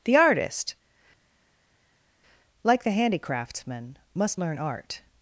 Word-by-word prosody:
The 245 +5 +6
artist, 320 0 +4 1.9
like 240 +2 +4
the 225 - +2
handicraftsman, 130 - -3 0.2
must 205 +1 0
learn 165 -5 -4
art. 150 -6 -7
185 Hz, 90 wpm, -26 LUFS, -, 1.9 s, The